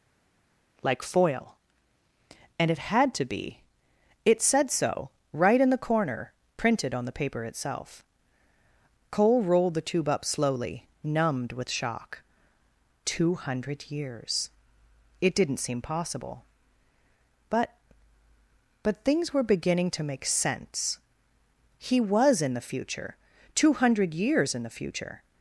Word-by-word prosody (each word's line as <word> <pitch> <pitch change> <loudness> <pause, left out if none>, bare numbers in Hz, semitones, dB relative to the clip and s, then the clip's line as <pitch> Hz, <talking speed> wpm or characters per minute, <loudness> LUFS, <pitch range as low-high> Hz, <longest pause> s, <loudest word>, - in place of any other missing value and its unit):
Like - - 0
foil. 175 -8 +1 1.0
And 165 0 +4
it 165 - -1
had 250 +5 +3
to - - -1
be. - - -8 0.6
It 225 0 +6
said 275 0 +5
so, - - -1 0.2
right 195 - +6
in 270 - +6
the 260 - +4
corner, 225 -3 -2 0.2
printed 220 - +2
on 125 -1 -4
the 125 - -6
paper 135 -3 -5
itself. 115 - -8 1.1
Cole 225 +4 +5
rolled 180 -1 +3
the 160 - -2
tube 160 -1 -2
up 145 - -1
slowly, 135 -4 -2 0.2
numbed 150 -6 0
with 125 0 -8
shock. - - -5 0.8
Two 170 0 +1
hundred 140 -2 -7
years. 135 - -3 0.7
It 185 -1 +3
didn't 185 -10 +2
seem 120 -1 -3
possible. 155 - -6 1.0
But - - +1 1.1
But 215 0 -2
things 320 +4 +2
were 275 -1 +3
beginning 180 -5 +2
to 155 - -3
make 140 -3 -7
sense. - - 0 0.8
He 255 -1 +2
was 230 - +5
in 135 -4 0
the 120 - -5
future, - - -8 0.4
two 305 0 +6
hundred 230 - +3
years 210 - +2
in 125 -2 -6
the 115 - -8
future. - - -9
175 Hz, 130 wpm, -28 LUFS, 135-225 Hz, 1.1 s, It